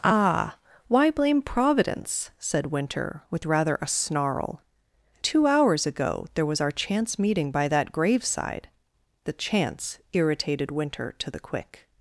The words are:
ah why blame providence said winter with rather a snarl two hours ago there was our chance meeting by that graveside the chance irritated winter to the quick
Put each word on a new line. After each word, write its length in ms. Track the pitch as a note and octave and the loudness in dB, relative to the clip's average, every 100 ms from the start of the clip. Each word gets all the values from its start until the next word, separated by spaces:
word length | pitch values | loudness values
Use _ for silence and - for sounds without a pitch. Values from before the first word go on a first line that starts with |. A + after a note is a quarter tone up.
ah 540 | G#3+ G#3+ G3 E3 - - _ - _ | 4 4 2 0 -4 -8 _ -20 _
why 240 | A#3+ D4+ | 4 4
blame 320 | D#4 C#4+ D4 | 4 2 2
providence 880 | - - C4+ C#4 - - - - - _ | 0 0 2 2 0 -4 -6 -6 -8 _
said 320 | - D3+ C#3+ | -2 -2 -2
winter 500 | D3 C#3 - - D3+ _ | -4 -4 -4 -6 -8 _
with 140 | E3+ | -6
rather 320 | D#3 D#3 D#3 D3 | 0 0 2 -2
a 60 | D3 | -2
snarl 720 | - - D3+ C#3 - - D#3+ _ _ _ _ _ _ | -4 -2 0 0 -2 -6 -10 _ _ _ _ _ _
two 200 | - D#4 | 0 4
hours 400 | D4 D4 C4+ D3+ | 6 6 4 4
ago 440 | D3+ D#3 B2 G1+ - | 0 -2 -2 -2 -4
there 100 | - | -2
was 160 | D3+ D3+ | 0 0
our 100 | D3 | 0
chance 480 | - - G3+ A3+ - | -2 -2 -2 -2 0
meeting 320 | G3+ G3 C#3+ | 0 2 0
by 160 | C#3+ C#3+ | 0 2
that 240 | D3 - | 2 0
graveside 800 | - F3 B3 - - - - - _ _ _ _ _ | 0 2 2 0 -4 -4 -8 -12 _ _ _ _ _
the 80 | - | -10
chance 680 | - - G#3+ D3 - - - _ | -8 0 0 0 -4 -12 -12 _
irritated 580 | F#3 D#3+ D3+ - C#3 C#3 | 0 2 0 -2 -2 -2
winter 460 | D3 D3 - A#2+ - | -4 -4 -6 -10 -8
to 100 | - | -10
the 120 | - | -10
quick 480 | - - - - _ _ | -8 -8 -8 -20 _ _